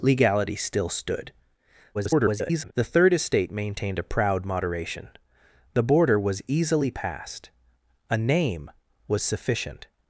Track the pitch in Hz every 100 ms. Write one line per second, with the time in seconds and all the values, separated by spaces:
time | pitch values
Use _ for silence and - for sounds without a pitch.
0 | 131 131 113 101 101 95 - 104 85 -
1 | - 90 - _ _ _ _ _ _ -
2 | 101 - 110 107 - 165 - - 113 170
3 | 185 175 - 110 92 104 104 98 101 92
4 | - - 104 95 95 92 90 85 82 -
5 | 87 - _ _ _ _ _ 123 117 151
6 | 156 104 101 98 - 151 160 160 135 -
7 | 92 78 - - - _ _ _ _ _
8 | _ 110 113 165 147 82 73 _ _ _
9 | - 104 - 107 - 117 - 71 - _